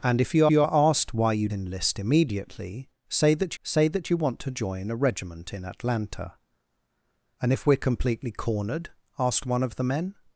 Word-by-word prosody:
And 125 -1 +2
if 130 - 0
you 160 -1 +6
you 150 0 +6
are 150 - +2
asked 155 -2 +4
why 115 0 +2
you 105 0 0
enlist 95 -2 -2
immediately, 110 - -1 0.2
say 150 0 +4
that 175 +2 -3
say 155 0 +3
that 180 +2 -4
you 175 - +4
want 150 -7 -2
to 135 - -6
join 95 -5 -5
a 115 - -3
regiment 90 -9 -3
in 95 -2 -9
Atlanta." 110 +3 -5 1.1
"And 125 +1 +1
if 130 - -2
we're 145 -1 +7
completely 125 -2 -2
cornered?" 115 +11 -4 0.3
asked 125 0 +1
one 125 0 0
of 125 -4 -3
the 130 - -3
men. 155 +10 -2
125 Hz, 185 wpm, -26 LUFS, 105-150 Hz, 1.1 s, we're